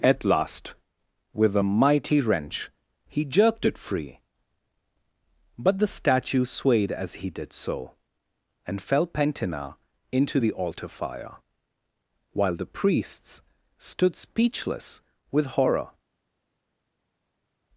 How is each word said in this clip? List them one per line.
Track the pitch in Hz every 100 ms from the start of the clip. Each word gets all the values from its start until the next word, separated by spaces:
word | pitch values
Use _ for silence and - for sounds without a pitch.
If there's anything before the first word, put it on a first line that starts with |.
At | 131 131
last | 101 80 76 - - - _ _ _ _ _
with | 104 107
a | 101
mighty | 98 104 135 147 - 147
wrench | 117 87 73 - - _ _ _ _
he | -
jerked | 147 151 220 226
it | 113 -
free, | - 92 71 - _ _ _ _ _ _ _ _ _ _ _ _ _ -
but | 131 196
the | 208
statue | - - 131 - 131
swayed | 123 - 139 117 101
as | - 95
he | - 95
did | - 76
so | - - 71 64 _ _ _ _ _ _ _
and | - 98
fell | - 139 175
pentina | 151 147 143 98 76 69 - _ _ _
into | 127 139 139
the | 113
altar | - 90 - 85
fire | - 73 62 55 - _ _ _ _ _ _ _ _ _
while | 101 98 87
the | 90
priests | - 202 147 - - - - _ _ _ _
stood | - - 185 -
speechless | - - 233 - - 67 - - _ _ _
with | 143 143
horror. | - 135 87 62 _ _ _ _ _ _ _ _ _ _ _ _ _ _ _ _ _ _